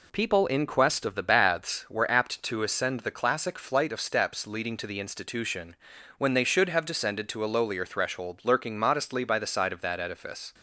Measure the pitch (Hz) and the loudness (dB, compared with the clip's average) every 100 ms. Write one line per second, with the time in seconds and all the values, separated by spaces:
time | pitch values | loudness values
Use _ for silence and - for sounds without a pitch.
0 | - - 220 202 196 139 147 - 131 - | -6 -2 4 4 4 0 2 4 4 4
1 | 110 95 92 117 95 87 - - - 110 | -2 -2 4 6 6 4 -4 -10 -6 -2
2 | 113 123 - - - 113 107 - 131 127 | 2 2 2 -6 -6 -2 -2 -2 -2 -2
3 | 107 - 120 156 180 - - 131 156 113 | -6 -2 -2 0 -4 -8 -2 0 0 -4
4 | - 123 95 - 110 110 113 113 104 101 | -2 0 0 -2 -8 -6 -4 -6 -6 -6
5 | 95 - 95 120 113 92 82 - - - | -8 -8 -6 -4 -4 -6 -8 -18 -20 -20
6 | - - 139 127 127 - 185 165 160 160 | -20 -2 2 2 4 2 4 2 -2 -2
7 | 107 104 104 113 107 117 113 95 90 101 | -2 -2 -6 -4 0 2 0 -2 -4 -2
8 | 87 - 90 90 117 123 120 107 113 147 | -2 -2 -8 -4 2 2 2 0 0 0
9 | - 127 117 110 104 - 95 90 90 87 | -2 -4 -2 -2 -2 0 -2 -2 -4 -4
10 | 87 87 - - - - | -6 -8 -12 -12 -14 -16